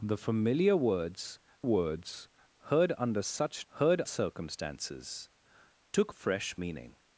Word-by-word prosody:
The 105 0 0
familiar 115 - +4
words 95 - 0 0.2
words, 80 0 -1 0.4
heard 165 +4 +4
under 115 -4 0
such 150 +9 -2
heard 165 +4 +4
circumstances, 70 -3 -5 0.6
took - - +2
fresh - - -2
meaning. 85 -9 -8
110 Hz, 100 wpm, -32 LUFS, -, 0.6 s, familiar